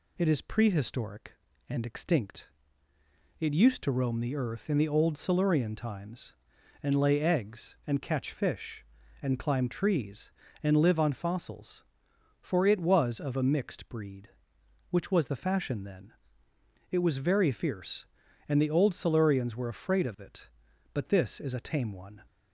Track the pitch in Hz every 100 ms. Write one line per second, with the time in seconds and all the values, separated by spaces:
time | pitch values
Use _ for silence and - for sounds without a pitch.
0 | _ - 160 151 - - 220 170 127 131
1 | 104 104 - _ _ _ _ 120 113 -
2 | - 170 98 - - _ _ _ _ _
3 | _ _ _ _ 160 151 247 254 - 127
4 | 123 117 120 143 120 113 - 147 151 151
5 | 165 151 - 180 196 165 110 107 117 98
6 | 104 117 - _ _ _ _ _ 143 139
7 | 143 143 147 139 104 113 - - - 139
8 | - 156 - - 196 107 - - - -
9 | - - 139 127 - 131 123 - 202 180
10 | 101 101 - _ - - 151 151 165 160
11 | 151 139 170 180 - 101 104 - _ _
12 | _ _ _ _ - 180 196 208 170 185
13 | 120 117 151 127 131 147 - - - 117
14 | 101 98 98 _ _ _ _ _ _ 175
15 | - 185 147 135 185 190 - 110 98 95
16 | 101 _ _ _ _ _ _ _ _ 180
17 | 175 135 143 202 170 120 160 95 - -
18 | - _ _ _ - 147 151 160 202 -
19 | 175 160 160 135 120 113 120 113 - 190
20 | 135 107 98 - - _ _ _ _ 147
21 | - 196 127 - 143 123 - 151 113 95
22 | 92 101 - _ _